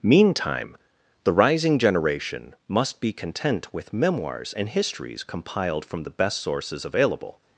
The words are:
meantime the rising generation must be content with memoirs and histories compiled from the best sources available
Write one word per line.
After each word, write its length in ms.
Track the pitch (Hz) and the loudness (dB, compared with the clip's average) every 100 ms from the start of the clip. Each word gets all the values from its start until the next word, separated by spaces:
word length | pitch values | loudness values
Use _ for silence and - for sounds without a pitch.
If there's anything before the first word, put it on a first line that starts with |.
meantime 720 | 101 160 208 170 - 64 57 - _ _ _ _ | 8 8 6 4 -4 -4 -8 -16 _ _ _ _
the 60 | - | 2
rising 460 | 87 120 160 160 143 | 6 6 4 2 4
generation 760 | 110 90 78 73 - 60 60 - - | 4 4 0 -2 -6 -10 -14 -20 -2
must 320 | 101 127 - | -2 -2 -4
be 140 | 113 | -6
content 580 | - 85 - 151 101 - | -4 -8 -4 -2 -2 -4
with 220 | 82 - | -10 -6
memoirs 600 | 104 175 156 76 62 60 | 0 0 0 -4 -8 -10
and 140 | 104 104 | -6 -4
histories 560 | 196 - - 120 - | -2 -4 -6 -12 -12
compiled 600 | - 87 - 104 90 78 | -10 -10 -6 -4 -2 -4
from 200 | - 85 | -6 -10
the 60 | 73 | -10
best 300 | - 95 - | -2 -2 -2
sources 440 | - 71 - 73 | -4 -4 -6 -10
available 560 | 73 92 135 73 50 - _ | -4 0 0 0 -8 -16 _